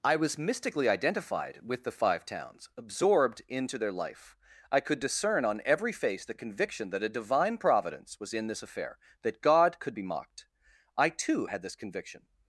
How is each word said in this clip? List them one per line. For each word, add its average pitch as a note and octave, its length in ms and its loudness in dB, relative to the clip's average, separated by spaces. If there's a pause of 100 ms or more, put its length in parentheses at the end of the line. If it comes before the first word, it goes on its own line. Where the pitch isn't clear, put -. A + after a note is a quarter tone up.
I D3+ 120 6
was D#3 200 0
mystically D3+ 540 0
identified F2+ 720 0
with A#2+ 220 -4
the A#2 80 -2
Five F#2 340 2
Towns, - 500 -12
absorbed C3 720 2
into C3 300 -4
their G#2+ 140 0
life. - 440 -8 (360)
I C#3 80 4
could C#3 200 0
discern D3 460 0
on G#2 180 0
every F3+ 280 2
face G#2 340 -2
the A#2 80 -10
conviction A2 560 -4
that G2 140 -2
a A2 60 0
divine C3+ 500 0
providence G2 600 0
was G2+ 140 -8
in A2 140 -2
this G#2+ 160 -6
affair, - 340 -8 (240)
that A2 200 -4
God E3 380 6
could A2+ 180 -6
be G#2 80 -6
mocked. - 420 -8 (540)
I D3+ 100 6
too E3 380 -2
had F#2+ 160 -6
this F#2 160 -10
conviction. - 520 -10 (200)